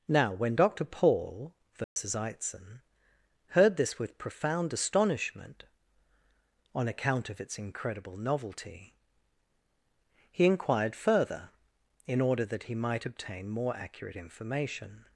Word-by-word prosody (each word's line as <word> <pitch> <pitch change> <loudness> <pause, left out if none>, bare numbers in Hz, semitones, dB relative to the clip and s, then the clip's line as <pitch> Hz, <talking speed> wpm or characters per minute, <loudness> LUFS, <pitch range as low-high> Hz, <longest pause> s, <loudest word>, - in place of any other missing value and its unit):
"Now 145 -9 +5
when 115 +4 -1
Doctor - - +4
Paul - - +1 0.2
versus 100 - -4
Eitzen 110 +1 -6 0.7
heard 190 +2 +7
this - - 0
with - - -6
profound 160 +2 -2
astonishment, 205 +2 0 1.1
on 125 -2 -1
account 125 +1 -1
of 105 - -9
its 95 - -8
incredible 105 -2 -7
novelty, 115 -2 -5 1.4
he 175 - +5
inquired 135 - +3
further, 215 -2 +2 0.6
in 125 0 +1
order 130 -2 +2
that 110 +1 -6
he 120 - -7
might 115 0 -2
obtain 100 -5 -9
more 120 +3 -2
accurate 95 +1 -11
information. 110 - -7
115 Hz, 115 wpm, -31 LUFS, 105-140 Hz, 1.4 s, heard